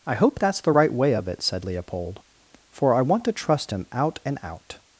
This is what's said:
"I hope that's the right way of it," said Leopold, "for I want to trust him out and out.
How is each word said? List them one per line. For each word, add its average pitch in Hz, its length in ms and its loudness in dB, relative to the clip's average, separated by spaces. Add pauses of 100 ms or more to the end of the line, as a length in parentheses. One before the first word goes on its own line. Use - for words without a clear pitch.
"I 131 100 -2
hope 226 240 2
that's 196 220 0
the 165 100 2
right 147 240 6
way 127 200 2
of 92 140 -2
it," 90 140 -6
said 92 240 -4
Leopold, 90 580 -8 (480)
"for 135 240 2
I 123 80 4
want 180 240 0
to 233 60 0
trust - 400 -2
him 95 240 -4
out 147 320 -2
and 139 180 -4
out. - 360 -14 (200)